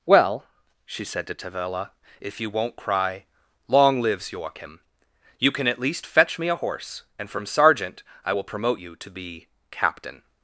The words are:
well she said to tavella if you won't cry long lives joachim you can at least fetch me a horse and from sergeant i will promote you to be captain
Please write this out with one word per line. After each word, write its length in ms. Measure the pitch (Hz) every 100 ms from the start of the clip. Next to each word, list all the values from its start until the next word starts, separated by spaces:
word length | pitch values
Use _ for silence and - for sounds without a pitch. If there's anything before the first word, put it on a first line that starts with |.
well 420 | - 185 95 113 - _ _ _
she 200 | - -
said 220 | 104 90 87
to 80 |
tavella 560 | 87 92 92 90 92 101 _ _ -
if 220 | 101 -
you 80 | 110
won't 260 | 107 117
cry 500 | - - 98 92 95 _ _ _ _ -
long 340 | 131 139 131
lives 300 | 117 95 -
joachim 500 | 92 80 - 76 80 _ _ _ _ _ _
you 140 | 131
can 160 | 131 123
at 120 | 120
least 280 | 135 - -
fetch 320 | 160 170 -
me 100 | 170
a 60 |
horse 500 | 170 110 73 - - _ -
and 120 | 107
from 160 | 110 104
sergeant 560 | - 156 135 92 - - -
i 80 | 92
will 120 | 101
promote 360 | 95 104 113 95
you 180 | 87 82
to 120 | 104
be 380 | 92 90 82 _ _ _
captain 520 | - 85 - - 67 _ _